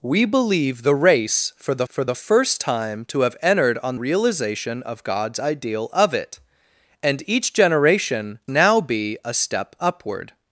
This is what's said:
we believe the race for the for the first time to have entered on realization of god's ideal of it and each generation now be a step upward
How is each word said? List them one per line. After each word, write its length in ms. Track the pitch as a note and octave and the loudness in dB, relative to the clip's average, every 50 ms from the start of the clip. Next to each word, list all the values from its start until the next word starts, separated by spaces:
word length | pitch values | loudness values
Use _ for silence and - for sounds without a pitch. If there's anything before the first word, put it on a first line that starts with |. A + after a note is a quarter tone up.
we 240 | - B2 D3 G3+ A#3+ | -2 0 2 2 2
believe 560 | G#3 A3+ C4+ B3 A3 G3 E3+ C#3+ C3+ B2+ A#2 | 2 2 0 2 2 0 0 0 -2 -2 0
the 140 | A#2 C#3+ C#3+ | 2 2 2
race 580 | C#3 D3+ F#3 E3+ B2 G#2+ G#2+ - - - - _ | 6 6 6 6 4 2 -2 -2 -4 -4 -6 _
for 180 | _ - - C#3 | _ -4 -4 -2
the 100 | B2+ B2+ | -2 -2
for 180 | B2+ - - C3+ | -4 -2 -4 -4
the 100 | B2 | -4
first 480 | B2 - - - G#3+ A#3 C4 - - - | -4 -6 -2 2 2 2 4 2 -4 -4
time 460 | - D3+ B2 A2+ A2+ A2 G#2+ G#2+ A#2 | -4 -4 -2 -2 -4 -6 -6 -8 -10
to 140 | - - C#3 | -6 -2 0
have 160 | B2+ B2 - - | 0 0 -2 -2
entered 380 | - F3 G3+ F#3+ C#3 B2 A#2 - | 0 2 2 4 2 2 0 -2
on 180 | - B2+ B2+ | -4 -6 -6
realization 880 | A2 A#2+ C3+ E3 G3 A3+ A#3+ A3 D#3 B2 G#2 G#2+ - - A#2 A#2 B2 - | -4 -2 -2 0 2 0 0 0 -2 -4 -4 -4 -4 -6 -8 -8 -8 -8
of 200 | - A#2 - _ | -10 -12 -8 _
god's 340 | - F#2+ G2+ G#2+ A2+ A2+ - | -4 -2 -2 -2 -4 -6 -4
ideal 520 | B2+ D3+ D#3 C#3 B2+ A2+ G#2+ G#2+ A2+ - | -4 -4 -4 -4 -4 -4 -4 -4 -4 -2
of 220 | - F3+ G#3 F#3+ - | 2 2 2 2 2
it 260 | G#2 C#2+ _ - - _ _ _ _ _ _ _ _ _ _ _ _ - | -4 -4 _ -14 -20 _ _ _ _ _ _ _ _ _ _ _ _ -2
and 180 | D3 C#3 C#3 - | -2 -2 -2 -4
each 260 | - A3 B3+ - - | -2 -2 -2 -2 0
generation 840 | - - G3 F3 E3 D3+ C#3+ D3+ F#3 G3+ - - C3+ A2 G#2+ G#2 G2+ - _ - | 4 4 4 4 6 4 4 4 4 4 0 -4 -4 -4 -4 -8 -12 -14 _ -2
now 320 | C3+ D3 E3+ G3+ A3 A3+ | 2 4 4 6 4 2
be 380 | E3+ A#2+ A#2+ G#2+ G#2+ G#2 A2 - - | 2 0 -2 -2 -2 -4 -4 -6 -8
a 100 | A#2 A#2+ | -6 -4
step 400 | - - - A2+ F#2+ G2+ _ - _ | -4 -4 -2 -2 -4 -4 _ -10 _
upward 520 | F3 F3+ F3 _ - G#2+ G2+ F2 F2+ A2 _ _ _ _ | -4 -4 -4 _ -10 -8 -8 -8 -10 -14 _ _ _ _